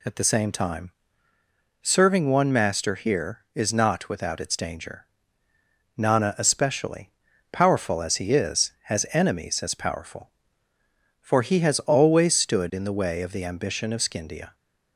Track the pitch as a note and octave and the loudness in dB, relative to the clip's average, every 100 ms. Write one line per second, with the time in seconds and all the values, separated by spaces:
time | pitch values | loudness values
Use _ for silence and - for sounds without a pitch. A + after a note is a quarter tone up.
0 | - - - A2+ G#2+ - F#2 E2 F2+ _ | -8 -4 0 2 0 -2 -4 -4 -10 _
1 | _ _ _ _ _ _ _ _ - - | _ _ _ _ _ _ _ _ 0 4
2 | F#3+ F#3+ C#3+ C3+ C#3 B2+ G#2 G2+ - F#2+ | 4 4 2 2 4 4 2 0 -4 -4
3 | A2 F#2+ D#2+ G#2+ _ - G#2 A2+ A2 F2+ | -2 -2 -2 -10 _ -4 -2 2 2 0
4 | - G2+ F2+ E2 - - E2+ E2 - - | -6 -6 -6 -6 -6 -6 -6 -8 -12 -16
5 | _ _ _ _ _ _ _ _ _ - | _ _ _ _ _ _ _ _ _ -2
6 | A2 A2 G#2 G2+ A2+ - C#3 - - - | 2 4 2 0 0 2 -2 -2 -8 -10
7 | - _ _ _ _ - F#3 C#3+ - E2 | -16 _ _ _ _ 2 4 4 0 -4
8 | E2 - F#2+ C#3 E2+ - - _ - G#2 | -2 -4 0 0 0 -2 -4 _ -4 -4
9 | - D3+ F#3 E2+ - - E2+ - - - | -2 0 0 -2 -6 -6 -6 -4 -4 -6
10 | - - - _ _ _ _ _ _ _ | -10 -18 -20 _ _ _ _ _ _ _
11 | _ _ - C3+ A#2 F#3 D#3+ D3 - D3+ | _ _ 0 2 4 2 2 0 2 6
12 | D#3 D#3+ E3+ - - G#2 F2 F#2+ G2+ G2+ | 6 6 4 0 0 0 -2 -4 -4 -2
13 | F#2 E2+ F2+ G2 F2 F2 G2+ - A2+ A2+ | -2 -2 -6 -6 -8 -6 -6 -6 -6 -4
14 | - - D#2 D#2 D#2+ _ _ _ _ | -4 -6 -10 -14 -14 _ _ _ _